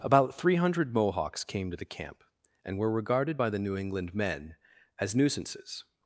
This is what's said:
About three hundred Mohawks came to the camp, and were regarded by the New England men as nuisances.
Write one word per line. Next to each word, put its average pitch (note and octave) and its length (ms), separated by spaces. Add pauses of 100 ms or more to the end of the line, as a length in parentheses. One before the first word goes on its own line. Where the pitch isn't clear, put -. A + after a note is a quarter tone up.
About C3+ 300
three F3 220
hundred E3+ 400
Mohawks F#2 480
came F#2+ 260
to E2+ 80
the F2 80
camp, - 380 (400)
and F#2 160
were A2 100
regarded B2 480
by B2+ 140
the G2+ 100
New G2 200
England F#2+ 360
men E2 420 (440)
as G2+ 140
nuisances. - 680 (200)